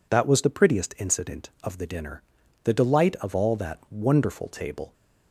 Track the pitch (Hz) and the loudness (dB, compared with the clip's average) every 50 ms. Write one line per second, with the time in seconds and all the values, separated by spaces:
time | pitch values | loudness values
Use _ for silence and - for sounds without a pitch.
0 | _ _ 110 120 113 135 139 131 - - - - - 90 - 95 85 - - - | _ _ 2 2 4 4 2 4 2 -2 4 4 4 4 4 0 -2 -6 -8 -8
1 | 104 90 - - - - 71 - - - _ _ - - 90 90 90 82 92 85 | -4 -4 -4 -4 -4 -8 -10 -12 -14 -18 _ _ -10 -10 -6 -6 -8 -8 -6 -8
2 | 78 71 69 - _ _ _ _ _ _ _ _ _ 117 113 135 127 123 139 151 | -8 -10 -14 -16 _ _ _ _ _ _ _ _ _ 0 2 2 2 4 4 4
3 | 170 185 - - - 98 - 92 104 110 117 104 98 80 - _ - _ 101 107 | 4 2 0 -2 -8 -4 -2 0 0 0 0 -2 -4 -8 -8 _ -14 _ -10 -2
4 | 107 131 143 147 127 - - - - - - - - 71 73 - 76 - _ _ | 2 4 4 4 4 2 -4 -6 -12 -12 -10 -10 -8 -8 -8 -10 -12 -14 _ _
5 | _ _ _ _ _ _ | _ _ _ _ _ _